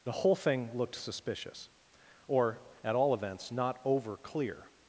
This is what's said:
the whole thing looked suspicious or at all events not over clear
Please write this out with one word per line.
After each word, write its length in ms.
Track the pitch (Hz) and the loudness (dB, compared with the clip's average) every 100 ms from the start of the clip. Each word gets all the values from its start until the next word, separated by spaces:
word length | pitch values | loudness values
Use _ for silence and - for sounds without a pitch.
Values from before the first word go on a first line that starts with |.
the 100 | - | -4
whole 220 | 117 190 | 2 4
thing 360 | 185 156 131 117 | 4 2 0 -2
looked 200 | 120 120 | -2 -4
suspicious 720 | - - - - 101 - - - _ _ - - - - | -4 -8 -6 -6 -6 -8 -14 -18 _ _ -20 -20 -20 0
or 320 | 135 117 120 - - | 2 2 0 -16 -6
at 120 | 110 | 0
all 180 | 117 139 | 4 4
events 380 | 117 98 95 - | 2 0 -6 -6
not 300 | 123 127 127 | -2 -2 0
over 320 | 135 135 110 98 | 2 2 0 -10
clear 540 | - 156 123 - - _ | -6 -2 -2 -4 -16 _